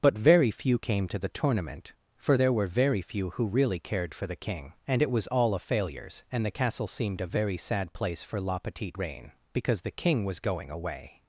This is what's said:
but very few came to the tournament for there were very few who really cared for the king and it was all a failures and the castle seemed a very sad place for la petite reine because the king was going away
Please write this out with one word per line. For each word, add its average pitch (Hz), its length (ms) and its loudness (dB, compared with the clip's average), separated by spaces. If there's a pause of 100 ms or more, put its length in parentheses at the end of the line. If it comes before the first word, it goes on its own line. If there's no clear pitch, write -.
but 139 160 4
very 139 320 8
few 123 300 2
came 101 300 0
to 95 100 -2
the 92 100 -2
tournament 98 640 -2 (240)
for - 180 4
there 131 200 4
were 104 140 2
very 117 340 2
few 95 300 -2
who 117 140 0
really 104 340 2
cared 90 340 -4
for - 120 -6
the 87 100 -6
king 78 380 -8 (140)
and 131 140 2
it 143 100 2
was 117 160 0
all 120 260 2
a 90 60 -2
failures 87 720 -4
and 113 140 -2
the 104 60 -2
castle 117 360 -2
seemed 98 320 -4
a 92 80 -4
very 101 320 -2
sad 98 360 -4
place 90 280 -4
for - 180 -6
la 92 200 -2
petite - 380 -8
reine 76 340 -8 (220)
because 117 300 0
the - 80 -4
king 139 340 0
was 95 160 -2
going 92 280 -4
away 80 600 -8